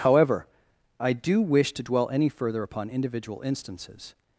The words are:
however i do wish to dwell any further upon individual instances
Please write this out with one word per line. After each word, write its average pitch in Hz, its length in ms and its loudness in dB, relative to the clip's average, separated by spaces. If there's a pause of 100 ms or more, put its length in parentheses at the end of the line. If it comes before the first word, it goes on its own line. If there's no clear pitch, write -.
however 135 460 4 (520)
i 123 140 0
do 170 300 0
wish 143 300 2
to 131 100 -8
dwell 123 260 0
any 143 180 2
further 113 360 -4
upon 104 260 -8
individual 120 540 -6
instances 104 720 -10 (240)